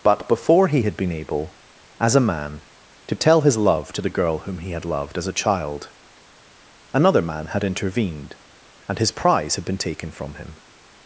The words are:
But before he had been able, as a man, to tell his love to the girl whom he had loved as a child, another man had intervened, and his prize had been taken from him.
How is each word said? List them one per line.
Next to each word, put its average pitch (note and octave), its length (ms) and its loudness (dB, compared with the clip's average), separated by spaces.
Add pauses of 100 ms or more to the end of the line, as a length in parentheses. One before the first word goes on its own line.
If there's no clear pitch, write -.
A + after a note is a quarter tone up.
But G#2 240 4
before E3+ 400 4
he C#3 160 2
had G2+ 140 -2
been F#2 160 -2
able, D#2 480 -6 (400)
as A2+ 160 2
a C3+ 60 6
man, D2+ 440 -4 (420)
to - 80 -2
tell D#3+ 260 4
his C3+ 160 4
love F2 360 2
to - 80 -4
the F#2 80 -4
girl E2+ 300 0
whom F#2 200 -8
he F#2 120 -8
had E2+ 140 -6
loved D2 320 -4
as F2 100 -4
a F#2 60 -4
child, D#2 580 -2 (1000)
another C#3+ 280 4
man D#2 260 -6
had G2+ 160 -2
intervened, F#2 760 -4 (500)
and G2+ 120 -4
his A2+ 120 0
prize F2+ 440 0
had F2 100 -8
been F#2+ 120 -2
taken D#2+ 340 -6
from D2+ 240 -10
him. - 260 -16 (440)